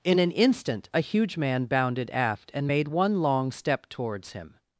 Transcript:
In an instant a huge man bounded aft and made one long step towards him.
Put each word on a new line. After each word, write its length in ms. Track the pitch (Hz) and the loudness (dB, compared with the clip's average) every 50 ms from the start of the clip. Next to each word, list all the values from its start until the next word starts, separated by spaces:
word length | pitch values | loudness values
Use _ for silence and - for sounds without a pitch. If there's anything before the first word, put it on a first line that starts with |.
| _ | _
In 140 | 180 - | 4 4
an 140 | 180 180 175 | 4 4 2
instant 580 | - - 226 262 247 - - - 117 101 - - - | 2 4 4 4 4 2 -2 -4 -4 -4 -6 -4 -2
a 60 | 160 | -2
huge 380 | 156 - - 214 226 180 - | -2 0 0 0 0 0 -2
man 280 | 165 147 135 127 127 127 | -2 -2 0 0 -2 -2
bounded 440 | 110 135 131 127 127 123 127 123 - | 0 0 0 2 0 0 -2 -4 -4
aft 400 | - 127 127 113 104 - - - - | -2 0 0 0 -2 -4 -8 -10 -6
and 160 | 143 143 | -4 -2
made 220 | 143 143 147 151 | 0 0 0 0
one 340 | 147 151 170 190 202 214 185 | 0 0 0 2 2 2 2
long 300 | 160 143 135 131 131 131 | 2 2 2 2 0 -2
step 380 | 123 - - 156 139 - - | -6 -4 -2 -2 -2 -2 -2
towards 460 | _ - - 123 113 104 98 90 - - | _ -8 -6 -6 -6 -6 -8 -10 -12 -14
him. 220 | 101 82 76 - _ _ _ _ | -14 -14 -14 -20 _ _ _ _